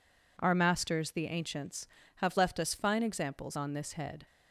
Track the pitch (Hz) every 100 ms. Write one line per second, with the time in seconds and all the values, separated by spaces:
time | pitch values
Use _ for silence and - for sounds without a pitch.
0 | _ _ _ - 180 180 175 175 - 165
1 | 156 - 156 170 160 151 139 - - -
2 | - - 185 190 185 - 160 - 202 214
3 | 226 185 143 139 135 147 143 143 147 -
4 | 143 151 - _ _